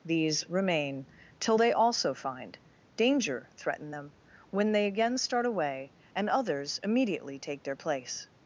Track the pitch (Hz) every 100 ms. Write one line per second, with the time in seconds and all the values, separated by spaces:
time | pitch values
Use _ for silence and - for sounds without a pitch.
0 | 160 165 156 151 - 175 196 160 143 139
1 | 135 - - - - 220 233 202 233 233
2 | 151 131 135 127 107 - - - _ -
3 | 240 285 202 123 - - 151 - 151 147
4 | 143 - - - - 196 214 208 208 196
5 | 226 254 - 247 240 202 147 135 139 -
6 | - 185 208 254 226 143 143 - 202 233
7 | 247 165 139 139 - 143 143 139 165 139
8 | 123 - - -